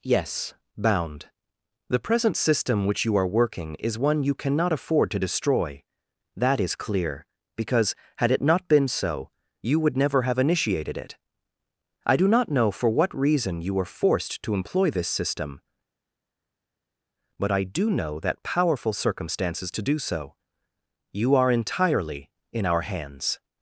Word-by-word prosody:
"Yes, -, -, -1 dB, 0.2 s
bound. 85 Hz, -9 st, -1 dB, 0.6 s
The 125 Hz, -, +2 dB
present 230 Hz, -, +1 dB
system 125 Hz, -9 st, +2 dB
which 100 Hz, +3 st, +1 dB
you 110 Hz, -2 st, +1 dB
are 95 Hz, +2 st, +1 dB
working 85 Hz, -10 st, 0 dB
is 115 Hz, +6 st, -4 dB
one 150 Hz, +2 st, +2 dB
you 140 Hz, +1 st, +1 dB
cannot 150 Hz, +6 st, 0 dB
afford 155 Hz, +1 st, +1 dB
to 100 Hz, -, -1 dB
destroy. 75 Hz, -6 st, 0 dB, 0.5 s
That 130 Hz, +2 st, +2 dB
is 90 Hz, -, 0 dB
clear, 85 Hz, -9 st, -4 dB, 0.3 s
because, 115 Hz, -1 st, +1 dB, 0.2 s
had 120 Hz, 0 st, +2 dB
it 130 Hz, -, +3 dB
not 170 Hz, +5 st, +2 dB
been 145 Hz, -3 st, +6 dB
so, 85 Hz, -, -3 dB, 0.3 s
you 145 Hz, +8 st, +1 dB
would 155 Hz, -4 st, +1 dB
never 135 Hz, -1 st, +3 dB
have 125 Hz, 0 st, -1 dB
initiated 130 Hz, -, +1 dB
it. -, -, -10 dB, 0.9 s
I 130 Hz, -, +6 dB
do 190 Hz, +7 st, +4 dB
not 235 Hz, 0 st, +4 dB
know 120 Hz, -7 st, +3 dB
for 115 Hz, +5 st, 0 dB
what 160 Hz, +6 st, +1 dB
reason 135 Hz, -, +1 dB
you 95 Hz, +3 st, -3 dB
were 95 Hz, -1 st, -3 dB
forced -, -, +1 dB
to 105 Hz, -, -2 dB
employ 185 Hz, -, +1 dB
this 90 Hz, -8 st, -2 dB
system, 70 Hz, -2 st, -3 dB, 1.8 s
but 100 Hz, 0 st, -1 dB
I 100 Hz, 0 st, +2 dB
do 100 Hz, -, -1 dB
know 80 Hz, -, -2 dB
that -, -, -3 dB
powerful 160 Hz, -11 st, +1 dB
circumstances 90 Hz, -1 st, -2 dB
to 110 Hz, -, -4 dB
do 145 Hz, +8 st, +1 dB
so. 80 Hz, -, -5 dB, 0.8 s
You 120 Hz, +7 st, +2 dB
are 130 Hz, -1 st, +5 dB
entirely 115 Hz, -, 0 dB, 0.2 s
in 115 Hz, -4 st, -2 dB
our 85 Hz, -1 st, +2 dB
hands." 75 Hz, -8 st, -4 dB
115 Hz, 155 wpm, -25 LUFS, 90-145 Hz, 1.8 s, been